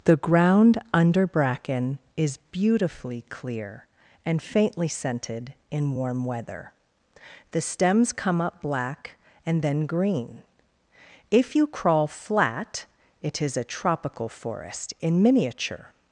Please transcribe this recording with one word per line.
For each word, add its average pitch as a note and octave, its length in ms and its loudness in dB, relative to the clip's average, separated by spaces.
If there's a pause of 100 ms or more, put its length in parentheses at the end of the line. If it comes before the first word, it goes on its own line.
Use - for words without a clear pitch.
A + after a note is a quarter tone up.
The E3 120 8
ground F#3 600 6 (140)
under E3+ 340 4
bracken C3 720 -2 (180)
is D3+ 220 -2 (120)
beautifully F3+ 800 -2
clear A2 560 -10 (400)
and E3 160 0
faintly G#3 460 0
scented A#2+ 680 -6 (160)
in D3 260 -2
warm B2+ 300 -4
weather; A#2 480 -8 (800)
the E3+ 80 0
stems G3 540 2
come F3 260 0
up E3+ 220 -6
black C#3 560 -6 (280)
and E3 160 0
then D3+ 240 0
green; E3 560 -2 (880)
if B3+ 280 2
you D4+ 100 4
crawl D#3+ 400 2
flat, D#3+ 800 -4 (360)
it D3+ 200 -6
is C3+ 160 -2
a A#2+ 60 -4
tropical - 680 -4
forest - 720 -12
in E3+ 220 2
miniature. F#3+ 680 0 (200)